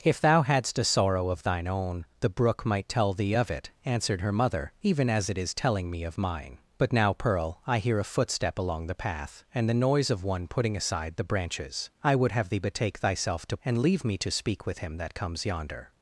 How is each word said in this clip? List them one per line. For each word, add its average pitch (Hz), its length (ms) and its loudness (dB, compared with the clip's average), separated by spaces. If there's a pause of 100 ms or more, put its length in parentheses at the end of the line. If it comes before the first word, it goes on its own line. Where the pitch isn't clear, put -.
"If - 160 4
thou 160 220 6
hadst 131 380 2
a 120 40 2
sorrow 92 460 4
of 90 140 -2
thine 87 240 0
own, 92 400 -4 (140)
the 120 80 2
brook 117 360 2
might 101 240 0
tell 101 240 2
thee 101 220 2
of 120 160 2
it," 73 180 -6 (160)
answered 113 360 0
her 101 100 0
mother, 101 500 0
"even 143 300 2
as 107 180 2
it 92 80 -2
is 92 160 -4
telling 98 380 0
me 85 120 -6
of 80 140 -6
mine. 80 400 -4 (220)
But 131 120 2
now, 107 220 4
Pearl, 85 540 0
I 123 100 2
hear 107 220 2
a - 120 -4
footstep - 460 -2
along 82 300 -2
the 90 80 -4
path, 76 480 -8 (100)
and 117 160 2
the 120 140 2
noise 135 260 2
of 98 140 -2
one 92 240 -2
putting 113 280 0
aside 82 420 -4
the 90 120 -4
branches. - 640 -4 (120)
I 143 120 4
would 123 160 2
have 104 180 -2
thee 104 100 0
betake 101 380 -2
thyself 92 480 -2
to - 180 -4
and 120 140 0
leave 170 260 2
me 104 140 0
to - 120 -4
speak - 340 -4
with 98 140 -4
him 82 200 -8
that 82 180 -6
comes 85 280 -6
yonder." 78 460 -6 (120)